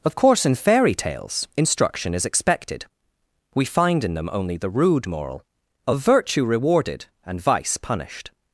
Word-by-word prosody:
Of 155 0 -1
course, 260 -8 +5
in 135 -3 +3
fairy 220 - +4
tales, - - -5
instruction 85 - 0
is 90 - -1
expected; - - -1 0.7
we 135 0 +1
find 170 +3 +1
in 85 - -3
them 80 +2 -6
only 90 -4 -4
the 95 +4 -5
rude 140 - +2
moral 75 -7 -8 0.4
of 140 - 0
virtue 150 - +3
rewarded 140 +8 0 0.2
and 90 -1 -9
vice - - +1
punished. - - -8
135 Hz, 155 wpm, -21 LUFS, -, 0.7 s, course